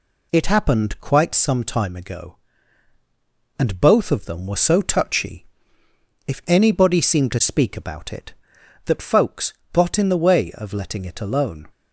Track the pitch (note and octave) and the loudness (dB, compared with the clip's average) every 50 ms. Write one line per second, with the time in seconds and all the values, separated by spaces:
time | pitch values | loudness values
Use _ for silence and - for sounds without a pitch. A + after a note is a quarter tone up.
0 | _ _ _ _ _ _ - E3 - - G3+ G#3+ - - B2+ A2 G#2+ G2+ - - | _ _ _ _ _ _ 0 0 2 4 2 2 2 2 2 2 0 -2 -4 -10
1 | - - C#3+ D3 D#3+ - - - - - C3 B2 A2+ - - A#2+ G#2+ F#2 F2+ F2+ | -2 2 2 2 2 2 -2 -2 -2 0 -2 -2 -2 -2 -2 -2 -2 -2 -6 -10
2 | F2 - F2+ E2+ E2 E2 - _ _ _ _ _ _ _ _ _ _ _ _ _ | -12 -12 -12 -12 -12 -14 -18 _ _ _ _ _ _ _ _ _ _ _ _ _
3 | _ _ _ _ _ _ _ _ _ _ _ - C#3 G#2+ F#2+ F2+ - D3+ G3+ A#3+ | _ _ _ _ _ _ _ _ _ _ _ -2 -2 -2 0 4 6 6 6 6
4 | - - D#3 G#2 - - E2+ E2+ F#2 G2 G2+ - - - D#3+ G3 - - - F#3+ | 2 0 -4 -4 -4 -8 -8 -8 -8 -8 -4 -2 2 2 2 2 2 0 0 -2
5 | - - - - - - - - - - _ _ _ _ _ _ _ _ _ _ | -2 0 -4 -6 -6 -6 -12 -16 -20 -20 _ _ _ _ _ _ _ _ _ _
6 | _ _ _ _ _ - C3+ - _ - F3 F#3 G#3+ A3+ G#3 - F#3+ F3+ F3 F3 | _ _ _ _ _ -8 -8 -8 _ 2 2 4 4 4 4 4 4 4 4 2
7 | - - - D3+ C3+ A#2+ - B2 - - - D#3 C3 G#2+ - - - E2 D#2 C#2+ | 0 2 0 0 0 0 0 -2 -2 0 0 0 0 0 -2 -10 -10 -10 -12 -10
8 | - - - - - - - _ _ _ _ _ _ _ _ _ _ - D#3 - | -12 -12 -12 -12 -14 -16 -20 _ _ _ _ _ _ _ _ _ _ -2 -2 -2
9 | - - - G#3+ C#3+ - _ - - - _ _ _ _ - E3+ F3 E3+ - - | -2 2 2 2 2 2 _ -8 -10 -10 _ _ _ _ 2 2 2 2 0 0
10 | G3+ F#3+ F#3 E3+ D#3+ F#3 F#3 D3 F#2 E2 - - A2 F#2+ G2+ G2+ F#2+ - - G2+ | 0 0 0 2 4 4 4 2 2 -2 -8 -10 -10 -6 -6 -6 -6 -6 -8 -8
11 | F#2 F2 - - A2 G2 A2+ C#3+ C#3+ G#2+ E2 D2+ D#2 - _ _ _ _ | -8 -8 -8 -8 -6 -2 -2 -2 -2 -2 -6 -12 -16 -20 _ _ _ _